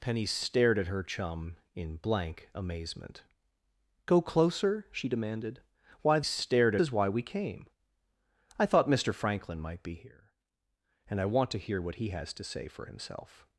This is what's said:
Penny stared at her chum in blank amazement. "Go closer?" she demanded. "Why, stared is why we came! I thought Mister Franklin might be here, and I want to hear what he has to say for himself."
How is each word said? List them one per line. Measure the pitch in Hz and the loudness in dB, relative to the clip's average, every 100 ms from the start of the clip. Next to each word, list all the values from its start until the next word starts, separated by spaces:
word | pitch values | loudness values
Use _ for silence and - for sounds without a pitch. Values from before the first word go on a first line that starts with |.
Penny | - 117 | -2 -2
stared | 104 - - 127 120 104 | -2 -2 0 4 6 4
at | 90 | 0
her | 98 | -4
chum | 90 - 90 82 82 82 _ | -4 -4 -4 -4 -8 -10 _
in | - 82 80 | -8 -8 -6
blank | 110 107 85 78 - | -2 -2 -2 -10 -12
amazement. | - 92 85 82 - - - _ _ _ _ _ _ _ _ - | -8 -6 -6 -8 -12 -14 -18 _ _ _ _ _ _ _ _ 4
"Go | 175 | 4
closer?" | 170 160 170 - 196 214 - | 4 2 2 2 -2 -2 -6
she | - 127 | -8 -2
demanded. | 117 107 110 113 127 _ _ _ - | -2 -2 -4 -8 -10 _ _ _ -2
"Why, | 151 156 | 2 2
stared | 143 - - 123 117 104 | 0 -6 2 6 6 6
is | 160 | 2
why | 110 101 | 2 2
we | 107 | 0
came! | 123 196 180 - - _ _ _ _ _ _ _ _ - | -4 -6 -6 -8 -16 _ _ _ _ _ _ _ _ -2
I | - | 4
thought | - 135 | 6 6
Mister | 135 - | 2 2
Franklin | - 107 101 - 82 | 0 -2 -2 -4 -8
might | 80 85 | -6 -8
be | 87 | -10
here, | 85 - - _ _ _ _ _ _ _ _ - | -10 -14 -20 _ _ _ _ _ _ _ _ -6
and | 101 | -2
I | |
want | 95 123 127 | 2 2 0
to | 101 95 | -4 -4
hear | 98 | -4
what | 85 - | -4 -6
he | 110 | -6
has | 90 71 | -6 -8
to | - | -12
say | 95 - 73 | -10 -10 -10
for | - | -12
himself." | - - - - - - _ | -14 -14 -12 -14 -14 -20 _